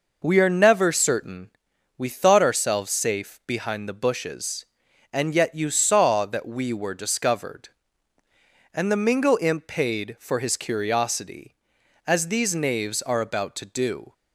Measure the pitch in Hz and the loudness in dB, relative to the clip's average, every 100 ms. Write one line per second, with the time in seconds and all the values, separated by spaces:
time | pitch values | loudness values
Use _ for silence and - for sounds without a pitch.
0 | _ _ 147 185 190 180 214 208 185 156 | _ _ 2 4 4 6 6 6 2 2
1 | - 117 - 92 92 _ _ _ _ - | 0 0 -4 -16 -16 _ _ _ _ -8
2 | 127 - 185 202 147 - 120 104 98 - | -8 2 6 6 4 0 -2 -2 -2 -2
3 | 117 101 98 - - 117 117 107 104 101 | -2 -2 -6 -14 -6 -6 -4 -6 -8 -2
4 | 127 123 90 65 - - - _ _ _ | -2 -2 -10 -8 -8 -10 -14 _ _ _
5 | _ 135 156 160 165 156 151 - - 208 | _ -4 0 2 0 -2 -4 0 2 4
6 | 160 107 101 110 - 120 123 110 101 92 | 4 2 0 -6 -6 -6 -4 -4 -6 -6
7 | 104 - 127 110 98 - - _ _ _ | -6 -2 0 0 -4 -14 -20 _ _ _
8 | _ _ _ _ _ _ _ 156 196 208 | _ _ _ _ _ _ _ -6 -2 0
9 | 214 254 277 240 160 160 - - 127 110 | 2 2 2 2 2 -2 -6 -4 -2 -2
10 | 104 117 - 123 120 - - 110 104 113 | -6 -14 -4 -4 -2 -4 -4 -4 0 0
11 | 120 - 92 - - _ _ _ _ _ | 0 -4 -8 -16 -20 _ _ _ _ _
12 | - 170 165 226 226 170 147 117 104 104 | -2 -2 0 -2 -2 0 0 0 -4 -6
13 | - 120 110 107 98 - 101 123 123 78 | -2 -2 -2 -4 -6 -8 -10 -4 -2 -4
14 | - _ _ | -10 _ _